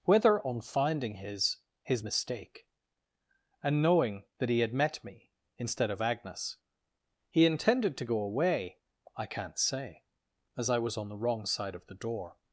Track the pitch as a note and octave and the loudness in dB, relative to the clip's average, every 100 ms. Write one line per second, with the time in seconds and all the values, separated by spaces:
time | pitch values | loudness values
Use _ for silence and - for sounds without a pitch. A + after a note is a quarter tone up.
0 | - G#3+ A3 G#3 C3 A#2+ - C#3 C#3+ D#3 | 6 6 6 4 0 -4 -2 0 2 0
1 | A#2+ F#2+ G2+ G2+ - - _ _ - B2 | -2 -6 -8 -2 -2 -4 _ _ -2 -2
2 | G#2+ - - A#2+ - - _ _ _ _ | 0 -4 -4 -8 -8 -20 _ _ _ _
3 | _ _ _ _ _ _ C#3+ D3 D#3+ F3 | _ _ _ _ _ _ -2 2 4 4
4 | A#2+ G2 - _ B2 A#2+ A2+ B2+ D3 - | 4 -2 -14 _ 0 2 2 2 0 -2
5 | A2 G2+ _ _ _ _ A#2+ - A2+ G2+ | -14 -16 _ _ _ _ -6 0 -2 0
6 | A2+ A#2 F#2+ F2 - - _ _ _ _ | 0 -2 -6 -8 -10 -12 _ _ _ _
7 | _ _ _ E3 E3 D#3 - B3+ G#3+ C#3 | _ _ _ 4 4 4 2 2 0 -2
8 | A#2 A2+ G#2 A2 F3+ D3 F2+ - _ _ | -2 -2 0 0 2 0 -4 -12 _ _
9 | - - G#2+ - F2+ - - C3+ B2 - | -14 -8 -6 -6 -8 -4 -4 -2 -8 -12
10 | _ _ _ _ _ - A#2 A#2+ A#2 A2+ | _ _ _ _ _ -4 0 0 0 -4
11 | G#2 G#2 A#2 A2 G#2 - G2+ F2+ _ G2 | -6 -2 -2 -2 -4 -4 -4 -8 _ -10
12 | A2+ A2+ F2 - _ | -6 -6 -8 -16 _